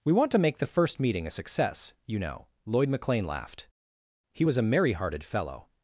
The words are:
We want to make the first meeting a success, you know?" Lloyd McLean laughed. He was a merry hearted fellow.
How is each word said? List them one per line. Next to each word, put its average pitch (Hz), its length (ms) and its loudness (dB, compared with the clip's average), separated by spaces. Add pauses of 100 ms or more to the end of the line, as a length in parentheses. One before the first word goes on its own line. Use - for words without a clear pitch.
We 156 80 4
want 262 180 4
to 233 80 6
make 156 200 2
the - 80 0
first - 320 0
meeting 98 280 0
a 78 40 -4
success, - 600 -2 (120)
you 107 140 -4
know?" 76 280 -6 (180)
Lloyd 123 240 2
McLean 123 360 -2
laughed. 73 420 -8 (640)
He - 140 -2
was 143 140 2
a 123 40 2
merry 127 300 2
hearted 82 320 -4
fellow. 69 460 -8 (140)